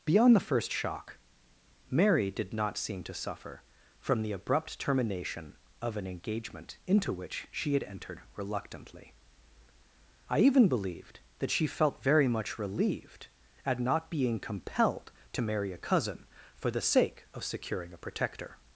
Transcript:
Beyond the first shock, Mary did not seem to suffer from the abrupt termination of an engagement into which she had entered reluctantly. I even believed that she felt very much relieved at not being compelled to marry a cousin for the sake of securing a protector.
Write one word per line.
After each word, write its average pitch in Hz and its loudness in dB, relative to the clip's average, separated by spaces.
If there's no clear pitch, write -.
Beyond 226 8
the 196 2
first 113 0
shock, - -6
Mary 139 4
did 98 -4
not 107 -2
seem 95 -6
to 95 -10
suffer - -8
from 117 0
the 107 -4
abrupt 123 -2
termination 101 -2
of 113 -4
an 98 -4
engagement 92 -8
into 185 2
which 90 -8
she - -4
had 135 0
entered 95 -10
reluctantly. 98 -8
I 131 2
even 247 8
believed 95 -2
that - -2
she - 0
felt - 0
very 143 4
much 113 -2
relieved 110 -4
at 127 -2
not 131 0
being 123 0
compelled 107 -2
to - -2
marry 104 0
a 87 -8
cousin 107 -2
for - -2
the 113 -2
sake - 0
of - -10
securing 90 -6
a 87 -16
protector. - -8